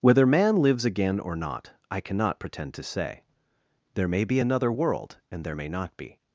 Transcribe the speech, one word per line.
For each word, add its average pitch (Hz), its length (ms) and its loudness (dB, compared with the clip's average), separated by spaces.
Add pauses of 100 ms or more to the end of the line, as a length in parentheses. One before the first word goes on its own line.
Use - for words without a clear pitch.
Whether 123 220 8
man 190 300 4
lives 139 280 2
again 98 360 0
or 85 160 -6
not 73 380 -6 (180)
I 95 100 -6
cannot 101 380 -2
pretend 76 340 -10
to - 80 -10
say. 73 400 -6 (720)
There 92 140 0
may 90 160 0
be 120 160 0
another 123 340 0
world 117 480 -4 (100)
and 85 140 -10
there 78 140 -6
may 76 160 -8
not 90 260 -6
be. 62 240 -16 (140)